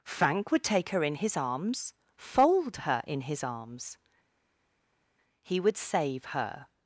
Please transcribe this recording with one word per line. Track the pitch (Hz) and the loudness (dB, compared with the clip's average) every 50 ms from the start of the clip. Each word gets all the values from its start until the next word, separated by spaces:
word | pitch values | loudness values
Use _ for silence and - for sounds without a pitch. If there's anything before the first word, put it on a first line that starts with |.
| _ | _
Frank | - - - 180 139 156 196 202 - | -12 0 2 2 4 4 0 0 0
would | 311 320 - | 0 0 2
take | - 214 190 180 - | 2 0 0 0 2
her | 196 185 156 | 0 0 2
in | 147 151 | 0 0
his | 139 202 220 - | 0 -2 -2 0
arms, | 160 139 123 123 131 175 220 254 - - - _ _ _ _ _ | -2 -2 -2 -2 -2 -2 -4 -4 -4 -8 -12 _ _ _ _ _
fold | - - - - 277 262 320 370 381 330 254 180 - - | -20 -18 0 6 6 8 8 6 4 2 -2 -8 -6 -2
her | 147 131 120 - | 0 0 0 0
in | - 147 139 | -4 -4 -4
his | 131 139 151 135 - | -2 -4 -4 -4 -4
arms. | 127 120 113 113 117 120 123 - - - _ _ _ _ _ _ _ _ _ _ _ _ _ _ _ _ _ _ _ _ _ _ _ _ _ _ _ _ _ | -4 -6 -6 -8 -12 -12 -14 -14 -16 -18 _ _ _ _ _ _ _ _ _ _ _ _ _ _ _ _ _ _ _ _ _ _ _ _ _ _ _ _ _
He | _ - 190 185 | _ -2 -2 2
would | 180 214 - | 2 2 0
save | - - - - 180 151 139 131 131 - - - | 0 -6 -2 0 0 0 0 -2 -6 -8 -4 -4
her. | 139 117 101 - 131 135 _ _ _ _ | -2 -2 -4 -6 -12 -16 _ _ _ _